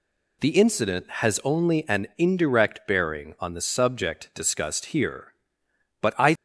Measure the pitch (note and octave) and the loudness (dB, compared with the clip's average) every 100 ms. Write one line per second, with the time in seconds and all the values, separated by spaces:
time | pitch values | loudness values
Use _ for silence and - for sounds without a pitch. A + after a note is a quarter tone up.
0 | _ _ _ _ C3+ E3 A3+ - G2+ F#2 | _ _ _ _ 2 4 4 2 -2 -2
1 | - - A2+ G2+ C3+ D#3 E3+ D#3 D3+ G2+ | -6 -2 0 0 -2 0 2 0 0 -2
2 | G2 - E3+ F#3 D#3 A#2 G#2 - - F#2+ | -2 0 0 2 2 4 2 0 -2 0
3 | E2 D#2 D2 - F2 E2+ - - B2+ B2 | 0 -4 -12 -10 -10 -6 -6 0 0 0
4 | F2+ D#2+ - - E2 - D#2 - - D#3+ | -4 -4 -14 -6 -6 -4 -4 -6 -4 -2
5 | F#2+ C2 - _ _ _ _ _ _ _ | -2 -4 -18 _ _ _ _ _ _ _
6 | G#2+ - C#3+ D#3+ | -2 2 2 4